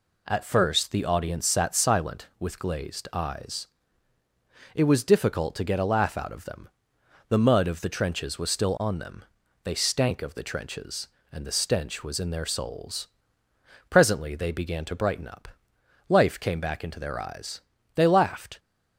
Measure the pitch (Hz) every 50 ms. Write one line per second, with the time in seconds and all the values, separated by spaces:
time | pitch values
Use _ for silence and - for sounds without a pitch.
0 | _ _ _ _ _ - - - - - - 113 92 76 69 - - - - 101
1 | - - 87 85 82 82 85 82 - - - 95 85 - - - - 127 113 90
2 | 78 67 - - - - _ _ 92 90 - - - 92 80 73 69 - - -
3 | - - - 87 82 71 69 - - - - - - _ _ _ _ _ _ _
4 | _ _ _ _ _ _ _ _ _ _ _ - - - - - 156 147 147 127
5 | - - 208 202 - 107 - 87 80 - - - 95 90 95 92 95 98 113 110
6 | 104 - - - - - - - - - - - - - _ _ _ _ _ _
7 | _ _ _ _ _ _ 110 107 113 131 123 104 92 87 82 - - 92 - -
8 | - 90 82 - - 71 - - 85 - - - 107 95 92 - 107 107 95 78
9 | 57 50 50 - - _ _ _ _ _ _ _ _ 92 - - - - - -
10 | 131 123 90 - - 76 - - - - - 67 - - - - - - - -
11 | - _ _ _ _ _ - 80 73 - - - - - 120 92 73 - - -
12 | - 73 71 - 92 85 82 82 80 - - - 67 60 - - - - - -
13 | - _ _ _ _ _ _ _ _ _ _ _ _ _ - - _ _ - 180
14 | 170 104 101 73 78 73 73 73 87 85 82 87 87 82 85 80 78 - 87 -
15 | 104 101 87 - 80 60 - - _ - - _ _ _ _ _ _ _ _ _
16 | _ _ 180 190 - 92 - - - - 85 80 80 78 76 - - 82 - -
17 | 71 71 64 - 50 50 50 - - - - - _ _ _ _ _ _ _ -
18 | 165 165 180 190 165 101 - - - - - - _ _ _ _ _ _ _